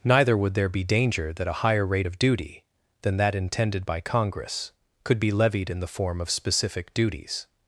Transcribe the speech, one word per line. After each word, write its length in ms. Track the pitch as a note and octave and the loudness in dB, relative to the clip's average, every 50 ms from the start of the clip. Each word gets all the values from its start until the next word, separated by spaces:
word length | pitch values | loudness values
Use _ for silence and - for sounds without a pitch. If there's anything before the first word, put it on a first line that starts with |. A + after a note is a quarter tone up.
| - | 4
Neither 320 | A#2+ B2 C#3 C#3 A#2+ A2+ | 6 6 6 6 6 4
would 200 | G2+ G2 G2 F#2+ | 4 2 0 2
there 140 | G#2 G2 F#2 | 0 0 0
be 140 | F#2 G2 F#2 | 0 -2 0
danger 480 | F2+ G#2 A2 B2+ B2 G#2+ - D#2+ D#2 E2 | 2 2 2 2 2 0 -2 -4 -6 -6
that 140 | - F#2 | -4 -4
a 140 | F2 E2 - | -4 -4 0
higher 240 | - A2+ A2 G#2 G2+ | 0 2 2 2 0
rate 220 | F#2 G2 F#2+ F#2+ | 0 0 0 0
of 140 | F2 F2+ - | -2 0 0
duty 440 | B2 C3 B2+ - D#2+ D2 - - _ _ _ _ _ _ _ _ | 2 2 2 0 -2 -10 -14 -20 _ _ _ _ _ _ _ _
than 160 | - G#2 F#2+ | -2 -2 2
that 180 | F#2+ G#2 G#2 G2+ | 4 2 2 2
intended 500 | G2 F#2+ F2+ - - A2+ A2 G2 F#2+ F#2+ | 0 -4 -2 0 0 0 0 0 -4 -4
by 160 | - E2 E2+ | -4 -6 -6
Congress 720 | - - - A#2+ A2 G2+ - - B1+ - - - - - _ _ _ _ _ _ _ | -4 -2 0 0 0 0 -4 -6 -8 -8 -8 -10 -10 -12 _ _ _ _ _ _ _
could 160 | - B2+ G#2+ | 0 0 2
be 120 | A2 G#2+ | 2 0
levied 380 | G2+ G2+ A2+ A2+ G#2 G2+ F#2 - | 2 4 2 2 2 0 -4 -4
in 100 | F2 F2+ | -4 -6
the 80 | F2+ | -6
form 340 | - - - G2 F2+ F2 F2 | -8 -4 -4 -4 -2 -2 -4
of 100 | E2+ - | -4 -4
specific 640 | - - _ G2+ F#2 - - G2 - F#2 F2 - _ | -4 -4 _ -2 -2 0 -2 -2 -4 -6 -10 -4 _
duties. 540 | - A#2 G#2+ - - - - - - - _ _ _ _ | 0 0 0 -2 -6 -10 -10 -12 -12 -12 _ _ _ _